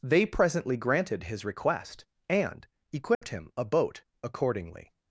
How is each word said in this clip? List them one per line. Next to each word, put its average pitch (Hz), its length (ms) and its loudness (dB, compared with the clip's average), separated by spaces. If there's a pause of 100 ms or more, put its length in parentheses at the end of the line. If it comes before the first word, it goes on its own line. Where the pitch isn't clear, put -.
They 160 220 6
presently 165 520 2
granted 120 480 0
his 98 200 -8
request, - 600 -4 (220)
and 180 380 -2 (260)
equipped - 380 0
him 85 260 -10
a 123 100 -2
boat 135 360 0 (220)
accordingly. 101 680 -4 (180)